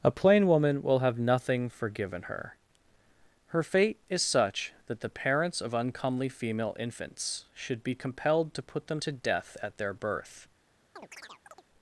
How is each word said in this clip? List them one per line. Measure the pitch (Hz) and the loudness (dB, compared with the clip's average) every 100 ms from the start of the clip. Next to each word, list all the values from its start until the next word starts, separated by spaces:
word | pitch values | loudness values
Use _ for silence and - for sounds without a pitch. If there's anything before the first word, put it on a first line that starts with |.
A | 135 | 2
plain | - 190 208 196 | 4 6 6 6
woman | 156 147 143 | 6 4 2
will | - 131 | 2 4
have | 127 120 | 4 2
nothing | 120 127 - 123 123 | 2 2 2 -2 -2
forgiven | - 113 104 98 90 | -4 -6 -4 -6 -6
her. | - - - - _ _ _ _ _ _ _ _ _ | -8 -10 -10 -16 _ _ _ _ _ _ _ _ _
Her | 165 | -2
fate | 156 190 214 208 _ | 2 4 4 0 _
is | 180 | -2
such | - 131 101 - - - - | 2 4 4 0 -10 -14 -10
that | 117 | -8
the | 113 | -8
parents | - 131 143 175 - | -4 0 0 0 -4
of | 117 | -4
uncomely | 117 123 - 131 127 135 | -2 -2 -2 -4 -2 -4
female | - 113 110 110 - | -4 -4 -2 -4 -4
infants | 120 - 76 - - - - | -8 -8 -14 -10 -10 -10 -14
should | - - 120 | -16 -8 -6
be | 131 | -4
compelled | 123 135 127 151 160 160 | -6 -6 -4 2 2 0
to | - | -6
put | - 151 - | -8 -10 -6
them | 156 | -6
to | 156 | -4
death | 135 117 90 - - | -4 -2 -2 -4 -12
at | 104 - | -12 -6
their | 101 | -6
birth. | 98 110 90 - - - _ _ _ _ 370 311 - - - - - _ _ | -4 -4 -4 -6 -20 -20 _ _ _ _ -20 -18 -18 -20 -20 -20 -20 _ _